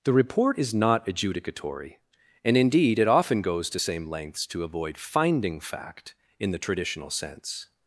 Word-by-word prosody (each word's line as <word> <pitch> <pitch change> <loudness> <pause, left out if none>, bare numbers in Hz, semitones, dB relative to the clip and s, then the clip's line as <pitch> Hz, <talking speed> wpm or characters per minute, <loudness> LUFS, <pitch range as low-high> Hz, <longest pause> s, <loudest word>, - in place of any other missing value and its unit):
The 135 - +3
report 220 - +3
is 130 -5 -1
not 115 +1 +3
adjudicatory, 95 -1 -5 0.5
and 115 +2 +4
indeed 125 -2 +5
it 110 0 +5
often 120 - +5
goes 85 -3 -2
to - - -3
same 80 -1 -2
lengths 80 -1 -6
to 85 - -6
avoid 80 -2 -6
"finding 140 - 0
fact" - - -11 0.2
in 100 -2 -2
the 85 - -4
traditional - - -4
sense. - - -6
110 Hz, 160 wpm, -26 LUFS, 85-130 Hz, 0.5 s, indeed